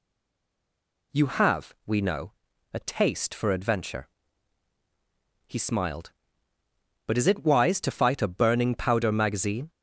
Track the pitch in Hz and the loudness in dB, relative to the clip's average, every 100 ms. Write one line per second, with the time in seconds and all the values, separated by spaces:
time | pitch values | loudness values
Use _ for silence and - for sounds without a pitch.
0 | _ _ _ _ _ _ _ _ _ _ | _ _ _ _ _ _ _ _ _ _
1 | _ 139 139 - 190 80 - _ - 107 | _ 0 0 2 0 0 -6 _ -2 0
2 | 98 73 87 _ _ _ _ 110 - - | 0 -2 -6 _ _ _ _ -10 -8 0
3 | 196 90 - - 110 92 98 101 - 67 | 0 0 -8 -2 -2 0 0 -4 -4 -12
4 | - _ _ _ _ _ _ _ _ _ | -14 _ _ _ _ _ _ _ _ _
5 | _ _ _ _ _ 120 - 110 87 76 | _ _ _ _ _ -4 0 0 -2 -4
6 | - _ _ _ _ _ _ _ _ _ | -12 _ _ _ _ _ _ _ _ _
7 | - 117 131 202 143 135 131 196 - - | -2 0 2 2 2 4 2 0 -4 0
8 | 123 139 101 90 113 120 123 120 - 117 | 0 2 -4 2 2 4 0 0 0 2
9 | 113 107 107 98 104 107 156 _ | 2 2 0 0 -2 -4 -10 _